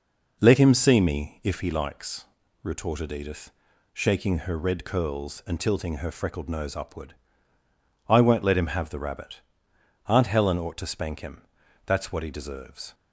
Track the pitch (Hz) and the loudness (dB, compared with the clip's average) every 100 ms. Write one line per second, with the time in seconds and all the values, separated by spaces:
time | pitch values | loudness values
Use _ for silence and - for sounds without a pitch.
0 | _ _ _ _ 110 131 139 123 - 120 | _ _ _ _ 6 8 8 8 6 6
1 | 87 73 76 _ 107 - 90 78 71 - | 4 0 -6 _ -6 -4 -4 -2 -4 -8
2 | - - - _ _ _ 95 78 90 73 | -12 -12 -14 _ _ _ -8 -6 -6 -6
3 | 76 73 73 76 - _ _ _ _ - | -8 -8 -10 -12 -16 _ _ _ _ -2
4 | - 98 104 87 92 82 90 87 - 92 | 0 2 0 -2 -2 -4 -2 -4 -4 -4
5 | 80 71 71 - - 87 113 98 87 73 | -4 -6 -10 -12 -8 -4 -2 -2 -4 -6
6 | 80 - 85 - 80 80 73 80 - - | -8 -6 -8 -6 -8 -6 -6 -8 -10 -14
7 | 71 _ _ _ _ _ _ _ _ _ | -18 _ _ _ _ _ _ _ _ _
8 | - 113 120 113 98 90 80 92 76 71 | 4 6 6 4 4 2 2 -2 -6 -6
9 | 71 69 - - _ _ _ _ _ _ | -8 -8 -14 -20 _ _ _ _ _ _
10 | - 117 107 110 101 87 85 - - - | 2 2 4 2 2 0 -4 -8 -10 -6
11 | 80 76 78 - _ _ _ _ - 95 | -8 -8 -12 -16 _ _ _ _ -2 -2
12 | - 85 80 73 71 67 64 - - _ | -2 -6 -6 -10 -10 -12 -14 -18 -18 _
13 | _ | _